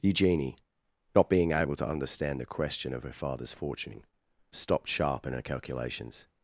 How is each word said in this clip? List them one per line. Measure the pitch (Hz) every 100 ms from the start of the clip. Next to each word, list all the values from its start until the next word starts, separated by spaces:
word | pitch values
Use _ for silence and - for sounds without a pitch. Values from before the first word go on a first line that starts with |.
Eugenie, | 98 90 90 85 67 - _ _ _ _ _
not | 101 -
being | 92 82
able | 78 78
to | 71 58
understand | 76 67 - 73 67
the | 62
question | - 76 - 71
of | 62
her | 67
father's | - 71 64 60
fortune, | - 73 64 - 50 - _ _ _ _
stopped | - - 87 -
sharp | - 76 65 67
in |
her | 64
calculations. | - 67 - 64 60 - 58 - - _